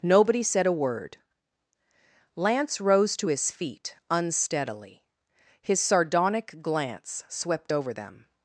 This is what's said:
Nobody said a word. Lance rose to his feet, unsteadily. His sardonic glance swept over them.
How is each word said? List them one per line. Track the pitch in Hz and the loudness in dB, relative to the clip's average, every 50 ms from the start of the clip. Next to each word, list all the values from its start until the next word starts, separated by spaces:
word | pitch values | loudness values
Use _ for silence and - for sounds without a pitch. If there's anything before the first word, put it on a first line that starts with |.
| - | 2
Nobody | 175 180 202 214 214 233 240 226 | 6 6 6 6 6 2 0 -2
said | - - 190 180 | 0 0 2 2
a | 185 | 2
word. | 180 156 143 127 120 110 - - - _ _ _ _ _ _ _ _ _ _ _ _ _ _ _ _ _ _ _ _ _ _ _ _ | 2 0 -2 -2 -2 -4 -8 -12 -16 _ _ _ _ _ _ _ _ _ _ _ _ _ _ _ _ _ _ _ _ _ _ _ _
Lance | 165 175 208 240 269 294 285 - - | -2 0 0 0 0 -2 -4 -6 -2
rose | 196 196 196 196 208 208 - | 4 6 6 6 6 2 0
to | - 208 | -2 0
his | 175 147 135 - - | 0 0 0 -2 -6
feet, | - - 180 139 - _ _ - - _ _ _ | -6 -6 -8 -8 -8 _ _ -16 -16 _ _ _
unsteadily. | 165 170 170 170 160 - - - 165 147 139 127 107 104 104 95 - _ _ _ _ _ _ _ _ _ _ _ _ _ | -2 0 0 -2 -2 -4 -4 -2 -2 -4 -4 -4 -8 -12 -14 -20 -20 _ _ _ _ _ _ _ _ _ _ _ _ _
His | _ - 196 185 | _ -2 0 0
sardonic | - - 208 180 165 156 175 170 180 190 214 226 220 - - 156 | 2 2 4 2 2 2 2 2 2 2 0 -2 -6 -10 -20 -8
glance | 156 165 156 156 143 127 110 - _ - - - - | -4 -2 -2 -2 -2 -4 -8 -12 _ -14 -14 -14 -14
swept | _ - - - 170 165 156 _ - | _ -12 -8 -4 -4 -4 -4 _ -2
over | 156 147 139 127 | -2 -2 -2 -4
them. | 110 107 104 98 92 117 117 _ _ _ | -8 -8 -12 -14 -16 -20 -20 _ _ _